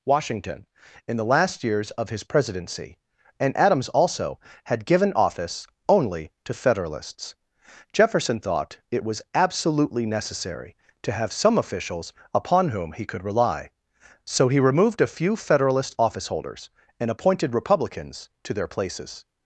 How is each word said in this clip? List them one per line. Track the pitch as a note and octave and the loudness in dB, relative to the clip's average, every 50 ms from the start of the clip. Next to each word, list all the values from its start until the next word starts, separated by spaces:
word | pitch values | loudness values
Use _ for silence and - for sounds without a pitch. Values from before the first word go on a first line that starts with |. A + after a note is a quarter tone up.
| _ | _
Washington, | C3 C#3 D3+ D3+ - A#2+ G#2 - F#2+ D2+ - G2+ _ _ _ _ - - - _ | 2 2 2 2 -4 -6 -6 -4 -8 -10 -10 -12 _ _ _ _ -20 -20 -14 _
in | - A#2 | -4 -4
the | A2+ A2 A2 | -2 2 4
last | C3 D#3 F3+ F#3 - - - | 4 4 4 2 -2 -4 -2
years | A2+ G#2+ G#2 G#2+ - | 0 0 0 -2 -4
of | - - A2+ - | -6 -6 -6 -4
his | A2 G2+ - | -6 -8 -8
presidency, | _ - D3+ C3 - F#2+ F2+ E2+ - - - C#2+ - - _ _ _ _ _ _ _ _ _ | _ 2 2 2 2 -4 -6 -8 -8 -10 -12 -12 -14 -16 _ _ _ _ _ _ _ _ _
and | C3+ C3+ - | -2 0 2
Adams | - E3+ G3+ F#3 C3+ A#2 | 4 4 4 4 2 -2
also | - - C3 E3+ F3 - - F#2 C#2+ C2+ _ _ - - - _ | 0 2 2 2 2 0 -4 -6 -6 -6 _ _ -20 -20 -20 _
had | - A#2+ A2+ G#2+ | -4 -2 -2 2
given | - E3+ F3+ G3+ G3+ G3 | 2 2 4 4 2 2
office | - G2+ F2 - - F2 E2+ - - - _ _ _ _ | 2 2 2 0 -4 -8 -8 -8 -12 -14 _ _ _ _
only | - G3 G3 C#3+ G2+ F2+ E2 D#2 - _ _ _ | 2 4 4 4 0 -4 -6 -8 -10 _ _ _
to | - A#2+ | -10 -10
Federalists. | - - C3 A2+ G2 F2 D#2+ D2+ B1+ - - - - - - - _ _ _ _ _ _ - - - - _ - | 0 2 2 2 2 -2 -4 -6 -8 -10 -12 -16 -14 -16 -16 -16 _ _ _ _ _ _ -20 -20 -20 -20 _ 2
Jefferson | - G#3+ A3+ - E3+ - - A#2+ G#2+ | 4 4 4 4 -2 0 0 -2 -2
thought | - G2 E2+ D2+ D2 _ - _ _ _ | 0 0 0 0 -2 _ -10 _ _ _
it | A#2+ A2+ E2+ | -4 -4 -2
was | A2 A2 - - _ - | -4 -6 -6 -10 _ 2
absolutely | D#3+ F3+ F3+ - - - E3+ D3+ D3 D3 - G2+ B2 A#2 | 2 2 2 0 -2 -2 0 2 2 0 2 0 -2 -2
necessary | A2 G#2+ G#2+ - - G2 - - F#2+ E2 B1 B1+ - _ _ _ _ _ _ - | 0 -2 -2 -4 -6 -10 -8 -8 -8 -8 -8 -12 -14 _ _ _ _ _ _ -6
to | - | -6
have | G#2 A2 A2+ G2+ | -2 -2 -4 -4
some | - - - G#3+ A#3 F3 | -4 2 2 4 4 4
officials | A#2+ - G#2+ F2+ - - F#2 E2+ E2 - _ _ - - - | 0 -2 -6 -8 -6 -6 -8 -8 -8 -12 _ _ -18 -4 -4
upon | - - - F3 F#3 F#3 D#3 | -4 0 2 2 2 2 2
whom | A2+ G2 E2+ D#2+ D#2+ | -2 -4 -6 -6 -8
he | - G#2 | -10 -10
could | - - F2+ F2+ | -8 -8 -8 -6
rely. | G2+ G2+ A#2 A#2+ A2 D#2+ C#2+ - - _ _ _ _ _ _ _ - - _ _ | -2 2 2 2 2 0 -4 -8 -14 _ _ _ _ _ _ _ -20 -20 _ _
So | - - - C3+ | -8 2 4 4
he | B2 C#3 C#3 | 6 6 6
removed | C3 C3 C3 D#3+ G3+ A#3 G#3 - | 6 6 6 6 4 4 4 0
a | C#3+ A#2 - | 0 0 0
few | - D#3 F#3+ A3+ | -2 0 0 0
Federalist | - - - E3 C#3 C3+ C3+ C3 C3 C3 - - - | -2 2 2 4 4 4 2 2 0 -2 -2 0 2
officeholders | A#2 A2+ - G2+ - - F#2+ D#2+ C#2+ C#2 A1 - - - _ _ _ _ _ _ | 2 2 2 -4 -6 -4 -6 -6 -6 -8 -12 -14 -16 -20 _ _ _ _ _ _
and | A#2+ A2+ | -4 -4
appointed | A2 - - F#3 F#3+ F#3+ E3+ C3+ A#2 | -4 2 2 2 2 2 0 0 0
Republicans | A#2 - - G3+ F3+ B2 F#2+ - F2 D2+ C#2+ - - - _ _ _ | -2 2 2 2 2 2 -4 -4 -10 -12 -12 -14 -16 -18 _ _ _
to | _ - A2+ | _ -6 -4
their | G2+ F2+ | -4 -4
places. | - - - G2+ F2+ - - - - - - _ _ _ _ _ | -4 -2 -4 -4 -4 -4 -10 -12 -12 -14 -18 _ _ _ _ _